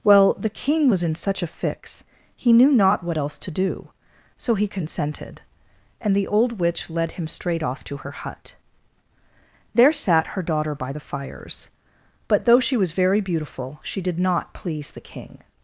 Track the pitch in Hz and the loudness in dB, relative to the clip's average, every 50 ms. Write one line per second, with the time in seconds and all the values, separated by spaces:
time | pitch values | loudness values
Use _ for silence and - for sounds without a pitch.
0 | _ 214 202 302 - - - - - 214 _ - - - 311 320 302 262 202 170 | _ 6 6 8 6 4 2 0 -4 -6 _ -2 -2 0 2 4 4 2 2 2
1 | 175 165 156 - - 196 190 - 175 160 - - - 151 - _ - - - - | 0 -2 -2 -2 -2 -2 -2 -2 -4 -6 -6 -4 -4 -4 -4 _ -8 -10 -10 -10
2 | - _ _ _ _ _ _ _ - 247 233 233 254 294 285 226 196 190 - - | -12 _ _ _ _ _ _ _ 2 4 6 6 6 6 6 4 4 4 2 0
3 | 170 170 160 156 139 147 - - - - 156 185 190 185 - - - - _ _ | -2 -4 -2 -2 -2 -2 -4 -6 -8 -6 -2 -2 -2 -2 -2 -6 -10 -16 _ _
4 | _ _ _ _ _ _ _ _ - - 226 190 208 202 - 196 156 151 - - | _ _ _ _ _ _ _ _ -2 0 2 2 0 -2 -2 -6 -6 -4 -2 -2
5 | 151 151 - - - - 147 - - _ _ _ _ _ _ _ _ _ _ _ | -2 -2 -4 -6 -10 -12 -12 -16 -20 _ _ _ _ _ _ _ _ _ _ _
6 | - 208 196 202 196 - 202 214 240 240 233 190 175 170 170 - - - 160 165 | 0 2 2 2 2 2 2 2 2 2 0 0 0 0 0 -2 -10 -4 -2 -2
7 | 165 160 - - 160 160 - - - 180 170 165 156 127 131 - - - 147 139 | -2 -2 -4 -6 -6 -6 -6 -4 -2 -2 -2 -2 -2 -4 -4 -6 -8 -10 -10 -8
8 | - 110 143 - - 135 - _ _ - - _ _ _ _ _ _ _ _ _ | -8 -10 -10 -8 -10 -10 -10 _ _ -16 -16 _ _ _ _ _ _ _ _ _
9 | _ _ _ _ _ _ _ _ _ _ _ _ _ _ _ - 233 302 320 - | _ _ _ _ _ _ _ _ _ _ _ _ _ _ _ 4 4 6 4 2
10 | - - 170 160 165 - - 190 165 160 160 151 151 151 147 - 131 131 135 151 | 2 4 4 2 2 0 -6 -6 -2 0 0 0 0 -2 -4 -4 -4 -6 -6 -8
11 | - - - 139 139 131 - - - - - - - - _ _ _ _ _ _ | -8 -8 -8 -6 -6 -8 -10 -12 -12 -10 -10 -12 -12 -16 _ _ _ _ _ _
12 | _ _ _ _ _ _ 220 202 202 233 233 254 247 - 262 226 190 165 - - | _ _ _ _ _ _ 0 2 6 6 4 6 4 2 0 0 0 0 0 0
13 | 180 185 196 214 196 - 170 160 151 - - - 127 131 143 - - - - 196 | 2 2 2 0 0 0 -2 -2 -4 -6 -8 -8 -8 -8 -10 -12 -12 -8 -8 -4
14 | 170 185 170 165 180 185 185 156 - - _ - - 185 156 151 143 - - - | -4 -4 -2 0 0 0 0 -2 -4 -6 _ -8 -6 -6 -6 -4 -8 -8 -10 -12
15 | - - - 127 - - 95 - - _ _ _ | -16 -12 -14 -12 -12 -12 -18 -20 -20 _ _ _